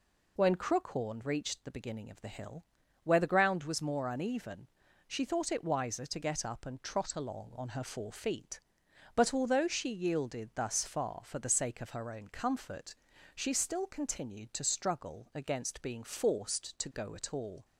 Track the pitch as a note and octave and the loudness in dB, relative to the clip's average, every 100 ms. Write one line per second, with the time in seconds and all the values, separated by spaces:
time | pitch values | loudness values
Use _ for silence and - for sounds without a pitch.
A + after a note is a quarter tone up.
0 | _ _ _ - F#3+ F3+ - F4+ - C3+ | _ _ _ 6 6 6 4 4 4 -2
1 | A2 A2+ C3 D3 - - C3+ B2+ A#2 A2 | -2 -4 0 0 -2 -6 -8 -8 -6 -8
2 | G#2+ G2+ A2 - G2+ D#3+ - _ _ _ | -10 -12 -10 -8 -10 -10 -14 _ _ _
3 | D#3+ E3+ E3 F#3 G3 F#3 D3 D#3 D3+ C#3+ | 6 6 8 6 6 4 -2 -2 0 0
4 | B2+ B2 F#3+ B3 - G2 B2 _ _ _ | 0 0 -2 -2 -6 -12 -14 _ _ _
5 | _ - C4+ E4+ E4 D4 E3 C#3 B2+ - | _ -4 0 0 2 0 2 2 2 -4
6 | B2 D#3+ D3+ D3+ A#2 A#2 C3+ C3 - G3 | -6 -2 0 0 -4 -6 -6 -8 -2 0
7 | G3 E3 C3 G#2 G#2+ A#2+ B2+ C3 B2 - | 0 -4 -4 -6 -10 -8 -6 -4 -6 -6
8 | G#2+ - A#3 C#3+ - - _ _ _ - | -6 -4 -2 -4 -6 -14 _ _ _ -20
9 | - - A#3+ C4+ B3+ C4 E4+ - C4+ G3+ | -2 4 4 4 4 4 4 0 -2 0
10 | F3 E3 B2+ A#2+ A2 - A2+ - - D#3 | 2 2 0 -4 -6 -2 0 0 0 -2
11 | A#2 G#2 - - B2 - B2 - A#2+ A#2+ | -2 -4 -8 -6 2 2 2 -4 -8 -6
12 | A#2 A2 G2+ - B3+ C4+ - F#2 - - | -6 -8 -10 -2 0 0 -4 -10 -10 -18
13 | _ - - - C4 C4+ - E4+ F#4+ - | _ -20 -18 -4 0 0 0 -2 -4 -4
14 | C#4+ - B2+ G2+ A2 - D3 - G3 E3+ | -4 -4 -6 -8 -10 -2 0 2 0 0
15 | F#2+ E2+ B2 D3+ C3+ C3+ A#2+ - C3 A#2 | -4 -10 -10 -8 -2 -2 -2 -6 -6 -6
16 | A#2 - A#3 A#2+ G2+ - - - C#3+ - | -8 2 4 4 0 -4 -4 -8 -8 -4
17 | G#2+ G#2+ - C#3+ A2 F#2 - | -6 -6 -6 -4 -4 -10 -16